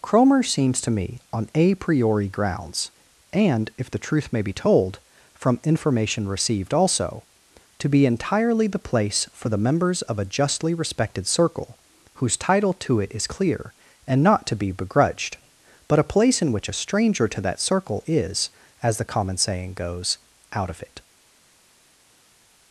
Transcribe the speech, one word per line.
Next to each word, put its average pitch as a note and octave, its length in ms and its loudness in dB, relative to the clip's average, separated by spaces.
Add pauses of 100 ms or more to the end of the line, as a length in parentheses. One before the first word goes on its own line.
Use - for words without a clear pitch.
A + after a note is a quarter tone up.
Cromer C4 400 6
seems C3+ 400 2
to - 100 -2
me G#2 300 -2 (100)
on A2 220 -2
a F3 220 4
priori A2+ 520 2
grounds F2+ 640 -4 (400)
and, D3 460 2
if - 120 -6
the - 100 -6
truth - 340 -2
may A#2 80 0
be G2+ 100 -4
told, G#2 480 2 (340)
"from B2 300 0
information A#2+ 640 0
received" G2 460 -2
also, D#3+ 520 0 (520)
to - 100 -4
be C#3 200 6
entirely A3 600 0
the F#3+ 120 -4
place - 520 -2
for - 180 -8
the G#2+ 100 0
members E3+ 440 2
of G#2+ 160 -6
a G2+ 60 -2
justly C#3+ 480 -2
respected A#2+ 540 -4
circle, - 500 -2 (380)
whose B2 200 -2
title G3 380 0
to - 260 0
it G2 140 -4
is - 140 -6
clear - 480 -4 (340)
and C3+ 160 2
not G#3 240 4
to - 80 -2
be G2+ 160 -2
begrudged, F#2+ 680 0 (500)
but D3+ 120 2
a D3 140 -2
place B3 280 2
in D3 120 0
which G2+ 160 -4
a G2+ 40 -8
stranger G3+ 540 0
to - 140 -6
that F#2+ 200 -4
circle F3+ 460 -2
is, A2+ 420 -2 (320)
as A2+ 160 0
the G#2+ 80 -4
common F#2+ 320 -2
saying F#2 360 -4
goes, F2 440 -6 (360)
"out F#2+ 160 -4
of - 120 -12
it." - 200 -18 (1700)